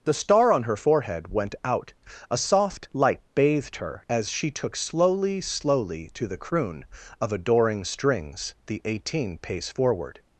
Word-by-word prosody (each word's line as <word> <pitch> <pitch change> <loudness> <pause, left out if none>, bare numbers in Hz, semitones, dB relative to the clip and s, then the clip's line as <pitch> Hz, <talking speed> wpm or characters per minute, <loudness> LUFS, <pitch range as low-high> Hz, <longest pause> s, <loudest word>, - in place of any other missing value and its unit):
The 155 - +3
star 220 +7 +6
on 145 - +4
her 110 -2 -1
forehead 105 - +1
went 100 +2 -2
out, - - -2 0.4
a 120 - +1
soft 195 +9 +2
light 135 0 +3
bathed 145 0 +3
her - - -9
as 115 -3 0
she 155 - -1
took 140 - -6
slowly, 185 +3 +2
slowly 110 - -1
to 120 - -5
the 95 - -7
croon 105 - -3 0.4
of 110 -1 -2
adoring 110 +1 +3
strings 110 - -2
the 110 -1 -6
eighteen 110 - -3
pace 85 0 -6
forward. 130 -1 -1
120 Hz, 155 wpm, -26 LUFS, 100-155 Hz, 0.4 s, star